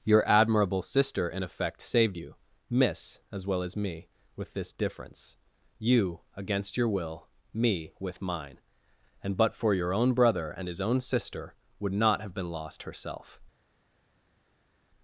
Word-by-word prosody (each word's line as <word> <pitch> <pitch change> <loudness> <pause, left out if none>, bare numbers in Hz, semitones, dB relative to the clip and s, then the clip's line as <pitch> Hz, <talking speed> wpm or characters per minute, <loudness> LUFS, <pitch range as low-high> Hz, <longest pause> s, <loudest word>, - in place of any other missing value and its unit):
Your 110 0 +6
admirable 105 -3 +5
sister, 135 -7 +1
in 95 +2 -4
effect, 90 - -4
saved 110 -6 +3
you, 85 - -10 0.3
Miss, - - +1
as 95 -2 -7
well 95 -2 0
as 90 0 -5
me 95 -6 -4 0.3
with - - -9
this - - -5
difference - - -6 0.4
you, 110 -8 +3 0.2
against 100 +1 -3
your 120 -1 +3
will 85 -7 -3 0.3
me 105 -8 +1
with 95 -1 -7
mine: 80 -8 -5 0.6
and 100 0 -2
but 110 +2 +3
for 110 -2 +2
your 90 -1 0
own 120 +5 +4
brother, 115 -11 +4
and 90 +2 -7
his 85 0 -6
own 115 +7 +2
sister, 125 -1 -3 0.2
would 100 -2 -2
not 105 +2 +3
have 100 -5 -10
been 90 -3 -4
lost 80 -2 -8
herself. - - -10
100 Hz, 150 wpm, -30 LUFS, 90-110 Hz, 0.6 s, Your